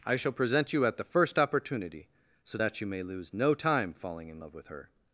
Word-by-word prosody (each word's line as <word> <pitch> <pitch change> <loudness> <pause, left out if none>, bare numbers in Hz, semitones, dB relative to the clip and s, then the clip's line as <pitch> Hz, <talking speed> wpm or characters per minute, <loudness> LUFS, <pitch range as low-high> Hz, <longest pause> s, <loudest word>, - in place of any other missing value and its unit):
I 125 - +1
shall 130 +2 -1
present 130 +5 +1
you 145 -5 +4
at - - 0
the - - -5
first 175 0 +2
opportunity 130 - 0 0.4
so - - -10
that 110 -1 -1
you 105 - -5
may 95 -1 -5
lose 90 -2 -10
no 140 +9 +3
time 145 - +1
falling 85 -1 -11
in 80 0 -16
love 80 -2 -16
with - - -16
her. - - -15
115 Hz, 235 wpm, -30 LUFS, 90-145 Hz, 0.4 s, you